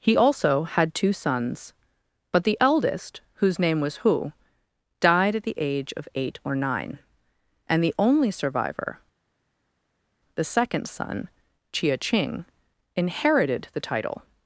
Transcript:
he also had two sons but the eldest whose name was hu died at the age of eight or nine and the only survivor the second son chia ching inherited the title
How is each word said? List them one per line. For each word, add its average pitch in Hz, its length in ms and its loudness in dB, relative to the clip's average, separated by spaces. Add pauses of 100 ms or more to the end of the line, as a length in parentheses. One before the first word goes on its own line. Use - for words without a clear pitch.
he 220 160 4
also 165 460 4
had 165 320 0
two 202 180 0
sons 127 640 -4 (560)
but 180 120 2
the 214 160 0
eldest - 640 0 (120)
whose 190 260 0
name 160 220 2
was 143 160 -2
hu 175 340 2 (680)
died 180 360 4
at 220 80 -4
the - 140 -4
age 139 380 -4
of - 200 -8
eight 135 280 -4
or 139 120 -2
nine 131 420 -2 (720)
and 165 140 4
the 165 160 0
only 247 320 4
survivor - 680 -4 (1300)
the 165 120 -2
second - 420 -2
son - 420 -8 (420)
chia 139 280 -2
ching 170 480 -4 (480)
inherited 175 760 0
the 151 80 -6
title - 420 -6 (220)